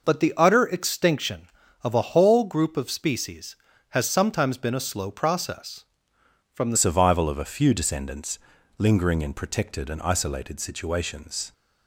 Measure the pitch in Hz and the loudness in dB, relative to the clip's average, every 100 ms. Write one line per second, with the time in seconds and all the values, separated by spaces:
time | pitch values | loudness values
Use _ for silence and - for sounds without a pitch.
0 | - 151 165 - 170 220 226 180 - - | 0 0 0 4 4 4 2 -4 -6 0
1 | 175 147 - 82 87 _ _ _ 123 117 | 0 0 -4 -8 -14 _ _ _ -2 0
2 | - 165 190 240 208 151 160 156 120 - | 2 6 6 6 2 0 0 -2 -6 -4
3 | 160 117 - 82 - - _ _ _ 131 | -4 -4 -6 -10 -16 -20 _ _ _ -2
4 | - - 208 180 135 123 120 127 - 104 | 0 2 2 2 -2 0 -4 -4 -6 -6
5 | 98 - 156 175 - - - - _ _ | -8 -2 -2 -2 -6 -10 -14 -18 _ _
6 | _ _ _ _ _ - 120 113 98 85 | _ _ _ _ _ -6 -2 2 2 6
7 | 90 87 78 71 73 - 147 107 - 69 | 6 4 0 -2 -8 0 2 2 -2 -4
8 | 67 71 - - _ _ _ - 104 104 | -8 -10 -10 -12 _ _ _ 0 2 4
9 | 87 82 73 71 - - 104 - 67 78 | 4 0 -2 -6 -6 -6 -6 -8 -8 -6
10 | 85 90 80 67 - 76 - 80 82 87 | -2 -2 -2 -8 -10 -12 -10 -8 -4 -4
11 | 85 73 76 - - _ _ _ | -4 -10 -12 -10 -10 _ _ _